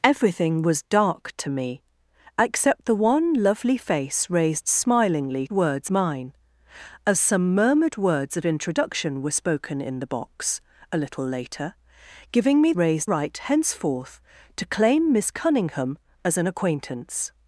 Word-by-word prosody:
Everything 180 - +3
was 165 -3 +2
dark 205 -4 +1
to - - -6
me, 130 -1 -5 0.6
except - - +2
the 230 - +3
one 285 +10 +3
lovely 235 +2 +2
face 145 - -1
raised 160 -3 +1
smilingly 150 - +2
words 160 -7 -1
mine, 155 -9 -1 0.7
as 200 -4 +4
some 180 -2 +3
murmured 280 +8 +3
words 170 -6 -1
of 170 - -4
introduction 160 - -2
were 150 - -3
spoken 150 -3 -2
in 130 -2 -7
the 135 -1 -9
box, - - -3 0.3
a - - 0
little 140 -3 -5
later, 130 +5 -7 0.6
giving 275 +4 +4
me 320 +2 +5
raised 160 +1 +1
right 155 -8 -2
henceforth 150 - -2 0.3
to - - -4
claim 275 +8 +3
Miss 210 -4 +2
Cunningham 155 - -1 0.3
as 180 -1 +2
an 175 - +1
acquaintance. 150 -9 -4
170 Hz, 135 wpm, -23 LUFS, 145-220 Hz, 0.7 s, me